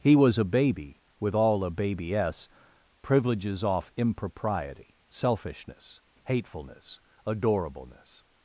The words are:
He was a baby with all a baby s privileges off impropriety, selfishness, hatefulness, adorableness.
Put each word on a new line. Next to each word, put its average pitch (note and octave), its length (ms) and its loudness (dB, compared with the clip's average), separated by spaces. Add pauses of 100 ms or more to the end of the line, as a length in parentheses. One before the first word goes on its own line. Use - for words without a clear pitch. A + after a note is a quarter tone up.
He C#3+ 140 8
was B2+ 240 6
a A2 80 2
baby F#2 560 -2 (180)
with G#2 140 0
all G#2+ 280 4
a F2+ 80 -2
baby F2+ 440 -4
s F#2+ 340 -2 (540)
privileges A2 600 0
off F#2+ 340 -2
impropriety, G2+ 1000 -4 (140)
selfishness, - 920 -6 (260)
hatefulness, D2+ 760 -8 (260)
adorableness. F#2 960 -4 (220)